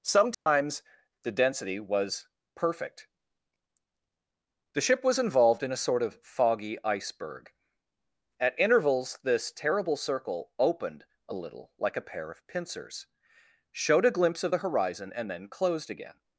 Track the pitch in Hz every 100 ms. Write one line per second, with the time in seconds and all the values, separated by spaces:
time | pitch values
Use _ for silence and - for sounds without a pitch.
0 | - 202 233 - 156 147 147 143 _ _
1 | _ _ 120 104 131 135 95 95 95 101
2 | 101 - - _ _ - 165 165 - -
3 | - _ _ _ _ _ _ _ _ _
4 | _ _ _ _ _ _ _ 143 - 254
5 | 262 254 233 131 117 113 131 127 - 123
6 | 117 - _ - 117 110 107 113 107 104
7 | - - 80 65 62 _ _ _ _ _
8 | _ _ _ _ 127 - 202 240 147 131
9 | 127 - 135 117 - - 151 196 170 147
10 | - 131 - 87 - - 139 170 87 76
11 | _ _ - 98 82 60 - _ 101 127
12 | - 87 78 82 _ 180 175 - 67 -
13 | - _ _ _ _ _ _ - - 156
14 | 233 196 175 170 175 175 190 131 92 90
15 | 95 95 110 87 101 - 185 160 - 80
16 | - - _